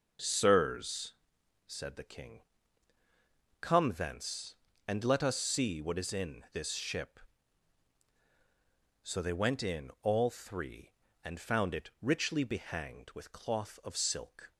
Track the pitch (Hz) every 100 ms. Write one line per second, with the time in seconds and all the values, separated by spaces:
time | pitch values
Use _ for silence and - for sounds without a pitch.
0 | _ - - - 101 95 71 62 - -
1 | - _ _ _ _ _ - - 71 -
2 | - - 62 57 _ _ _ _ _ _
3 | _ _ _ _ _ _ - 170 147 87
4 | 80 62 - - - - _ _ - 101
5 | 120 135 139 - - - 120 80 78 87
6 | 90 101 87 69 - 82 76 - - 82
7 | - - - _ _ _ _ _ _ _
8 | _ _ _ _ _ _ _ _ _ _
9 | - 95 87 87 107 135 101 80 65 -
10 | 107 107 120 - - 92 67 57 - _
11 | _ _ 85 85 - 113 95 78 - _
12 | 110 165 - 151 127 101 - 85 69 60
13 | 58 - - - - 110 104 - - -
14 | - - 62 - -